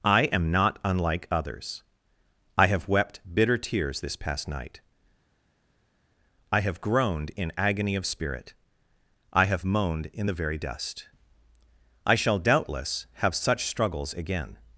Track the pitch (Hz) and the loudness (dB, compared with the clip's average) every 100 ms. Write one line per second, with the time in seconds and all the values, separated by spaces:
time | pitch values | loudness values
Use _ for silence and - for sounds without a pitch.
0 | 104 104 143 95 82 90 101 - 98 92 | 4 4 4 0 2 4 2 0 -2 0
1 | 82 82 - 85 76 53 - - _ _ | 0 -2 -2 -4 -4 -10 -14 -16 _ _
2 | _ _ _ _ _ - 95 98 87 98 | _ _ _ _ _ 4 6 4 4 2
3 | 101 - 90 85 113 120 - 107 73 69 | 2 -6 -4 2 2 2 0 -2 -2 -4
4 | 71 - - 73 - 71 62 - _ _ | -8 -6 -6 -6 -6 -8 -10 -16 _ _
5 | _ _ _ _ _ _ _ _ _ _ | _ _ _ _ _ _ _ _ _ _
6 | _ _ _ _ _ 101 101 87 104 123 | _ _ _ _ _ 0 0 -2 0 2
7 | 120 80 76 - 85 - 101 101 104 98 | 2 0 -4 -4 -4 0 0 0 0 -2
8 | 90 - 76 64 - _ _ _ _ _ | -4 -6 -6 -6 -12 _ _ _ _ _
9 | _ _ _ 95 95 92 95 104 95 80 | _ _ _ 2 2 2 0 0 0 -2
10 | 80 - 101 85 78 78 76 - - - | -6 -4 -4 -2 -4 -4 -6 -8 -10 -12
11 | - _ _ _ _ _ _ _ _ _ | -20 _ _ _ _ _ _ _ _ _
12 | - 110 - 104 98 143 - 69 71 - | 2 2 4 2 4 2 2 -6 -6 -8
13 | - - 95 - - 120 - - 110 78 | -10 -2 0 0 0 0 -2 -2 -2 -2
14 | 71 - 87 92 60 50 - | -6 -6 -4 -4 -6 -12 -20